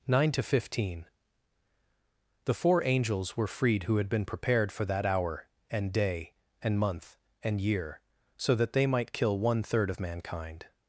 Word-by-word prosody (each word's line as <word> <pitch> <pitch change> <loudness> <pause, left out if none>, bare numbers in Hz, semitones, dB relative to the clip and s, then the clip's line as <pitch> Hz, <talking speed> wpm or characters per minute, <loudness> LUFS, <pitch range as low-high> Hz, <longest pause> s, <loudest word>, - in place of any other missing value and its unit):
Nine 140 +4 +5
to 140 -1 +1
fifteen 105 -9 -1 1.4
The - - +2
four 175 0 +4
angels 115 -8 +1
were 115 - +2
freed 105 -1 +1
who 110 +4 +2
had 105 -1 0
been 105 -2 0
prepared 115 0 +1
for 105 - -3
that 100 0 -1
hour 90 -5 -1 0.2
and 100 -4 -3
day 90 -6 -1 0.3
and 105 -2 0
month 100 -5 -3 0.3
and 105 -3 -1
year, 95 -7 -2 0.3
so 130 - +2
that 115 0 +1
they 135 0 +4
might 125 -3 +1
kill 105 -4 +1
one 115 +2 +2
third 105 -2 +1
of 95 - -5
mankind. 85 -2 -8
105 Hz, 165 wpm, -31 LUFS, 95-120 Hz, 1.4 s, Nine